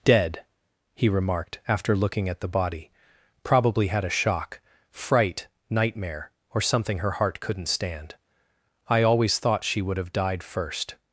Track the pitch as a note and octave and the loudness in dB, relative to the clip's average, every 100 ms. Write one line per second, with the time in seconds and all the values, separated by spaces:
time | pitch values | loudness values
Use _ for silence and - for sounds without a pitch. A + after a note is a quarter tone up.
0 | - A#2 E2+ D#2 _ _ _ _ _ - | 6 6 4 -6 _ _ _ _ _ -2
1 | A2+ G2 F#2 F2 - - - G#2 - G2+ | 0 2 0 -2 -6 -10 -4 -2 0 2
2 | G2+ - F#2 F2 F#2+ F#2+ F2+ E2 - _ | 0 0 -4 -4 -4 -2 -2 -6 -14 _
3 | _ _ _ _ - C3 A#2+ A2+ G2 G#2 | _ _ _ _ 2 4 4 2 0 0
4 | F#2 - A2 F2 D#2+ - _ _ _ - | -2 -2 0 -2 -6 -16 _ _ _ -14
5 | - B2+ G2+ - - _ _ A2 A2+ A2 | 2 2 2 -2 -14 _ _ 0 0 -2
6 | F2+ D2+ - _ _ A2 - B2 G#2+ F#2+ | -8 -8 -12 _ _ -2 0 0 0 -2
7 | G2+ - G2+ - - F#2+ E2+ - F#2 D#2 | -2 0 -2 -2 -6 -4 -4 -4 -4 -6
8 | D#2 - _ _ _ _ _ _ - A2+ | -12 -18 _ _ _ _ _ _ 0 4
9 | A2+ A#2 A2+ - B2 G#2 - G#2+ F#2+ F#2 | 6 4 2 2 0 0 -2 -2 -2 -2
10 | F2 G#2 F#2+ F#2 - - D#2+ - - - | -2 -2 -2 -4 -6 -6 -6 -8 -10 -12
11 | _ | _